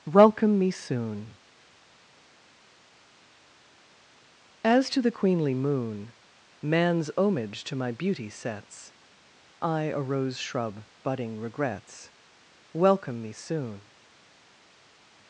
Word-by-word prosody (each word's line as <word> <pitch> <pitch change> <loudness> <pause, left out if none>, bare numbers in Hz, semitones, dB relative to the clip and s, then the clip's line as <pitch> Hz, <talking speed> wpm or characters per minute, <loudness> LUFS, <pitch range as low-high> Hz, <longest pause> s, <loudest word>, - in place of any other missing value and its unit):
Welcome 210 +4 +8
me 185 -1 +3
soon! 115 - -6 3.3
As 250 +4 +5
to 270 +1 +1
the 240 -2 +3
queenly 180 -10 +2
moon, 120 -5 -3 0.4
Man's 165 +1 +2
homage 115 - 0
to - - -6
my 125 -2 -3
beauty 165 - -3
sets; 105 - -11 0.7
I 160 -2 -1
a 145 -1 -3
rose 135 -2 -3
shrub 110 -4 -5 0.2
budding 125 -6 -5
regrets: 115 -1 -6 0.6
Welcome 175 -8 +3
me 110 -1 -10
soon. 115 -5 -7
140 Hz, 90 wpm, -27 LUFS, 115-180 Hz, 3.3 s, Welcome